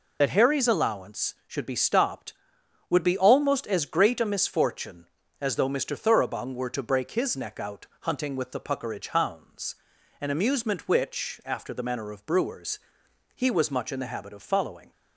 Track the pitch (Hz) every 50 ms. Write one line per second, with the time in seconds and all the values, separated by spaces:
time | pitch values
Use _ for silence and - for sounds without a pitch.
0 | _ _ _ _ 143 123 127 190 226 277 302 294 233 247 220 165 135 117 107 98
1 | 92 98 107 - - - - _ _ _ - 143 131 - 127 - - - - 190
2 | 165 123 - - _ - - _ _ _ _ _ _ _ _ _ _ _ 175 180
3 | 160 180 180 190 190 202 247 285 294 277 277 254 - - 202 175 143 - - 160
4 | 196 233 247 - 233 208 196 156 - - - 165 143 123 - - - 107 90 87
5 | 82 _ _ _ _ _ _ _ 143 139 117 143 135 135 139 135 - - 143 -
6 | - 220 226 180 127 110 120 107 117 131 131 120 127 120 - 143 120 - 135 131
7 | 127 - - 226 277 247 - 139 120 104 - - 104 104 101 - - _ _ _
8 | - - 156 - 151 143 139 131 127 - - 135 - - 143 139 - 117 110 101
9 | - - - 165 160 117 85 80 73 71 _ - - - - _ _ _ _ _
10 | _ _ _ _ 147 143 143 151 190 247 285 247 - 220 202 - - - 180 139
11 | - - - - - - - - _ 135 131 113 - - 120 120 120 123 123 117
12 | 107 104 107 101 _ - 165 185 156 107 92 90 87 - - - _ _ _ _
13 | _ _ _ _ _ _ _ _ 254 262 220 180 151 - 139 127 - - 135 131
14 | 131 120 123 107 90 101 101 101 - - 196 202 160 110 87 85 80 - _ _
15 | _ _ _